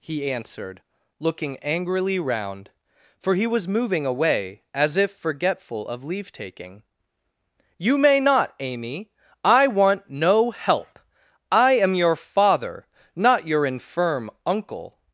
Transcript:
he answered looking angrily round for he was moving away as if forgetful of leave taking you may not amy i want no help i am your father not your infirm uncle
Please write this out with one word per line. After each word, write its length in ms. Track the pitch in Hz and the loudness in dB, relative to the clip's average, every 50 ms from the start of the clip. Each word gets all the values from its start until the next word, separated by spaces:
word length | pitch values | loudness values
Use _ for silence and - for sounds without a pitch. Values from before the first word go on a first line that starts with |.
he 280 | _ - 160 147 139 139 | _ -8 -8 -4 -4 -4
answered 500 | 131 120 110 - - - 101 95 95 - _ _ _ _ _ _ _ _ | -4 -4 -4 -6 -6 -6 -8 -10 -12 -14 _ _ _ _ _ _ _ _
looking 380 | 151 160 160 - 160 143 135 - | -4 -4 -4 -2 -6 -8 -8 -8
angrily 600 | - 147 156 175 185 175 185 185 185 196 190 185 | -6 -4 -4 -4 -2 -2 -2 -2 -2 -2 -2 -2
round 520 | 160 131 120 110 104 98 98 98 98 - _ _ _ _ _ _ _ _ _ _ | -2 -2 -2 -2 -4 -6 -8 -12 -16 -20 _ _ _ _ _ _ _ _ _ _
for 160 | - 185 190 | -2 0 0
he 100 | 185 220 | 2 2
was 220 | 233 226 233 175 | 0 0 -2 -2
moving 380 | 180 196 226 247 214 190 156 143 | 0 -2 -2 0 0 -2 -2 -2
away 580 | 135 127 127 160 165 135 107 98 92 98 _ _ _ - | -2 -2 0 2 2 2 0 -2 -6 -12 _ _ _ -2
as 240 | 135 147 151 147 | 0 0 2 2
if 140 | 190 202 196 | 0 0 0
forgetful 760 | - - - 160 147 139 170 185 180 - - - 120 107 104 | -4 -6 -6 -6 -4 0 -2 -2 -2 -2 -8 -8 -8 -8 -6
of 160 | - 120 123 131 | -6 -8 -8 -6
leave 280 | 147 185 202 196 - | -8 -8 -8 -8 -12
taking 500 | - - 107 95 _ - 90 90 92 104 _ _ _ _ _ _ _ _ _ _ _ _ _ _ _ _ _ _ _ | -12 -12 -12 -12 _ -14 -16 -16 -16 -20 _ _ _ _ _ _ _ _ _ _ _ _ _ _ _ _ _ _ _
you 200 | _ 165 220 277 | _ 0 0 2
may 220 | 285 277 285 277 277 | 4 4 4 4 4
not 360 | 262 277 277 240 143 - _ - | 4 4 4 2 0 -2 _ -8
amy 520 | 135 127 127 120 117 117 131 175 214 _ _ _ _ _ _ _ - | -6 -6 -6 -6 -6 -8 -8 -8 -10 _ _ _ _ _ _ _ 2
i 240 | 180 226 262 277 | 4 6 6 4
want 440 | 277 214 196 196 196 196 190 _ _ | 4 4 4 4 4 2 0 _ _
no 420 | 139 139 156 175 202 220 233 240 | -4 0 2 4 4 4 2 0
help 480 | 214 - - - 160 110 - _ _ - _ _ _ _ _ _ _ _ _ _ | -2 -4 0 0 0 0 0 _ _ -20 _ _ _ _ _ _ _ _ _ _
i 220 | 180 214 247 262 262 | 2 4 4 4 4
am 220 | 233 196 190 190 | 4 4 2 2
your 200 | 180 175 170 165 | 2 2 2 2
father 720 | - - - - 190 202 202 180 135 120 92 85 90 _ _ _ _ _ _ _ | 0 -4 -2 2 4 4 4 4 2 -2 -8 -10 -12 _ _ _ _ _ _ _
not 300 | 165 196 247 254 214 160 | 2 2 2 2 2 0
your 200 | 160 156 151 147 | 0 0 0 2
infirm 680 | 135 131 120 - - - 175 180 170 151 127 113 107 _ _ _ | 0 -2 -6 -10 -8 -2 0 0 0 0 -2 -6 -8 _ _ _
uncle 540 | 165 190 214 202 - 110 87 82 - _ _ _ _ | -2 -2 -2 -4 -8 -12 -12 -12 -14 _ _ _ _